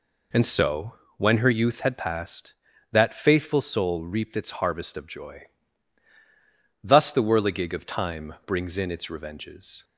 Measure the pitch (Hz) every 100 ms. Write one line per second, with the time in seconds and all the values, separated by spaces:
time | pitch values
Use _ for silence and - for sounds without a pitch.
0 | _ _ _ 120 117 - 73 76 104 -
1 | _ _ 101 110 123 113 117 117 - 131
2 | - 82 85 - - _ _ _ _ 107
3 | 113 - - 151 - 147 - 110 90 85
4 | 85 107 107 107 - - 90 82 82 -
5 | 73 73 73 71 - _ _ _ _ _
6 | _ _ _ _ _ _ _ _ 98 143
7 | - 135 107 110 104 92 87 85 - -
8 | 90 80 78 78 - 92 90 90 92 85
9 | - 82 78 76 - 80 - - _